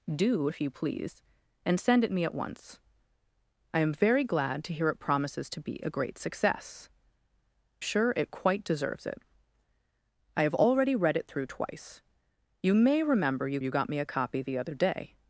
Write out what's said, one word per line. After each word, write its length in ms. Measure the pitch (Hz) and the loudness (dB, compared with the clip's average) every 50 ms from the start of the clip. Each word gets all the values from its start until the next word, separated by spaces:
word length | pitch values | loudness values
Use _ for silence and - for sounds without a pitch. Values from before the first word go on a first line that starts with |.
| _ - 151 | _ -6 -2
"Do, 340 | 143 190 240 254 165 139 | 0 2 2 2 2 0
if 120 | 147 175 - | -2 -2 -2
you 100 | 151 143 | -4 -4
please, 520 | - - 160 143 - - - - - - _ _ _ _ _ _ _ _ _ | -2 -2 -4 -4 -2 -4 -6 -8 -10 -14 _ _ _ _ _ _ _ _ _
and 140 | - 180 175 | 0 0 2
send 240 | - - 247 247 226 | 4 4 4 4 4
it 80 | - | 2
me 120 | 190 180 170 | 0 0 0
at 120 | 160 - | 0 -2
once. 440 | - - - - - - - - - _ _ _ _ _ _ _ _ _ _ _ _ _ _ _ _ _ _ - | -4 -6 -6 -8 -14 -18 -20 -20 -20 _ _ _ _ _ _ _ _ _ _ _ _ _ _ _ _ _ _ 0
I 80 | 165 | 0
am 120 | 156 156 147 | 2 0 2
very 300 | - 208 214 240 277 285 | 2 2 4 4 2 2
glad 400 | 233 175 156 135 135 131 147 151 | 0 0 0 0 -2 -4 -6 -6
to 80 | - 165 | -8 -4
hear 160 | 147 165 156 | 0 0 -2
it 100 | - - | -2 -2
promises 500 | - - 143 139 143 143 - 143 143 - | 0 0 0 0 0 -2 -4 -8 -8 -8
to 120 | - 156 | -10 -10
be 180 | - - - - | -8 -8 -8 -6
a 80 | - 156 | -8 -6
great 280 | - 139 131 - - | -4 -2 -4 -4 -6
success. 720 | - - - - - - 202 - - - - - - - - _ _ _ _ _ _ _ _ _ _ _ _ _ _ _ _ _ _ | -8 -10 -8 -2 2 2 2 2 0 -8 -18 -18 -20 -20 -20 _ _ _ _ _ _ _ _ _ _ _ _ _ _ _ _ _ _
sure 340 | - - - 208 220 247 - | -10 -2 0 0 0 0 0
it 160 | - 147 _ | -2 -4 _
quite 320 | - - - 185 190 202 - | -6 0 0 0 0 0 -2
deserves 420 | - 165 143 139 - - - - | -4 -2 -2 -2 -6 -6 -8 -8
it. 160 | - - - _ _ _ _ _ _ _ _ _ _ _ _ _ _ _ _ _ _ _ _ _ _ _ | -10 -10 -10 _ _ _ _ _ _ _ _ _ _ _ _ _ _ _ _ _ _ _ _ _ _ _
I 80 | 160 156 | 0 0
have 120 | 151 - | 2 4
already 400 | - - 240 262 262 269 269 269 | 4 4 4 4 4 2 2 2
read 220 | 214 175 156 151 | 2 2 2 2
it 100 | 160 - | 0 -4
through 200 | - - 139 135 | -4 -6 -8 -6
twice. 540 | - - - - - - 160 - - - - _ _ _ _ _ _ _ _ _ _ _ _ | -6 -6 -6 -6 -6 -6 -14 -18 -20 -20 -20 _ _ _ _ _ _ _ _ _ _ _ _
You 120 | - 185 196 | 2 4 4
may 300 | 214 233 262 294 311 320 | 6 6 6 4 4 2
remember 440 | 302 277 208 165 135 135 123 135 | 2 2 2 2 2 0 0 -2
you 120 | 135 139 | -2 -2
you 120 | 139 131 131 | -2 -2 0
got 200 | 131 143 - - | 0 -2 -2 0
me 100 | 147 147 | -2 -4
a 60 | 147 | -4
copy 360 | - - 139 127 - - 135 | -2 -2 -2 -2 -2 -2 -4
the 160 | 139 139 131 | -4 -2 -4
other 180 | 123 127 - 147 | -4 -4 -6 -2
day. 400 | 127 180 190 - - - - _ _ _ | 0 0 0 0 -4 -10 -14 _ _ _